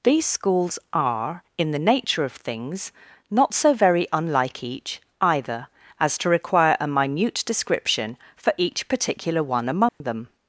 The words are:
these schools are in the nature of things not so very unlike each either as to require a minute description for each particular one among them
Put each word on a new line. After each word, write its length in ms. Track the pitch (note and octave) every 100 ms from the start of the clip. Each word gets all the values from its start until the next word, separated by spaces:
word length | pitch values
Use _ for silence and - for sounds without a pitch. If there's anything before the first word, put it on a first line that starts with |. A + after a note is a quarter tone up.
these 220 | B3 D#4
schools 540 | - - G3+ F3+ F3 - _
are 520 | D#3+ C3 A2+ A#2+ F3 _ -
in 120 | D#3
the 80 | D3
nature 460 | F3 C4 - -
of 80 | C3+
things 580 | - - A2+ B2 F#3 - _ - - _
not 240 | G#3 C#4
so 220 | - D4+
very 340 | A#3+ F#3+ F3 F3+
unlike 520 | D#3+ E3 C#3 B2+ -
each 380 | B2 B2+ - - _ _
either 480 | F3+ D3+ B2+ A#2 C3 _ - -
as 180 | D3+ -
to 120 | F3+
require 480 | E3+ - F3+ D#3+ -
a 80 | D3
minute 560 | C#3 C#3 D3 A3+ - -
description 680 | A3+ - F3 - - A2 B2 - _
for 160 | - -
each 320 | F3 - -
particular 560 | B3+ - - E3+ D#3+
one 240 | C#3+ B2 A#2+
among 360 | E3+ A#3 _
them 260 | B2+ A2+ A#2 _